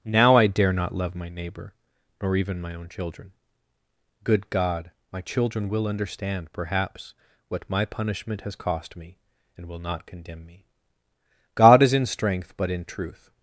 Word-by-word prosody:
Now 115 +3 +7
I 115 -4 +8
dare 100 -1 +2
not 90 -1 -3
love 90 -1 -4
my 85 -1 -9
neighbor 85 0 -11 0.5
nor 95 -1 -1
even 95 -2 -2
my 85 0 -8
own 85 0 -13
children. 90 +2 -10 0.9
Good 105 -2 +1
God, 90 -3 -2 0.2
my 95 - -8
children 110 0 -2
will 110 +1 -2
understand, 100 -4 -6
perhaps, 95 +2 -4 0.3
what - - -8
my 100 +2 0
punishment 105 0 -6
has 100 - -8
cost 85 -1 -5
me 85 +2 -17 0.4
and 85 - -14
will 85 0 -11
not 85 0 -7
condemn 85 -2 -15
me! 85 +3 -24 0.9
God 115 +3 +11
is 135 -1 +6
in 135 -1 +3
strength 95 -6 -3
but 95 -2 -2
in 90 -1 -5
truth." - - -11
95 Hz, 165 wpm, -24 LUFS, 85-105 Hz, 0.9 s, God